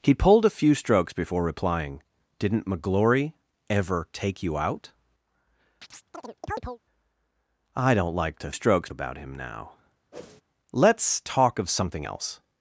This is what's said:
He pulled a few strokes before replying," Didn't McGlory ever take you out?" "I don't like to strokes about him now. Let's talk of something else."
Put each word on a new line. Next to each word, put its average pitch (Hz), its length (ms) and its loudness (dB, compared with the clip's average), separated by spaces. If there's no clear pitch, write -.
He 143 140 4
pulled 214 300 6
a 208 40 6
few 151 240 4
strokes 98 400 2
before 87 300 -2
replying," 82 580 -4
Didn't 104 260 0
McGlory 107 680 0
ever 90 420 0
take - 300 -6
you 78 160 -4
out?" 85 360 -6
"I 127 200 2
don't 87 200 0
like 80 260 -2
to 73 100 -10
strokes 92 400 2
about 67 260 -8
him 67 200 -14
now. 57 380 -14
Let's 202 500 2
talk - 380 0
of 95 100 -4
something 85 380 -4
else." - 380 -12